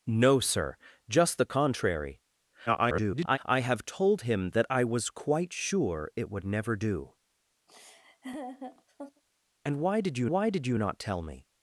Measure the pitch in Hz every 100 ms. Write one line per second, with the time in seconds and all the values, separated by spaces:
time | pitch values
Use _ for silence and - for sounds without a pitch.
0 | - 113 127 135 - - 73 - - -
1 | - 139 170 - 131 131 143 120 104 80
2 | 71 67 _ _ _ _ - 113 120 117
3 | 107 123 175 135 - 131 123 117 - -
4 | 190 208 120 104 92 113 113 131 123 120
5 | - - - 151 180 - - 196 117 80
6 | 76 - 107 101 95 107 110 110 107 90
7 | 69 _ _ _ _ _ _ - - -
8 | - _ 262 269 254 262 262 - _ _
9 | 285 _ _ _ _ _ 147 143 170 214
10 | 190 123 120 180 220 190 127 117 101 -
11 | - 92 80 65 _ _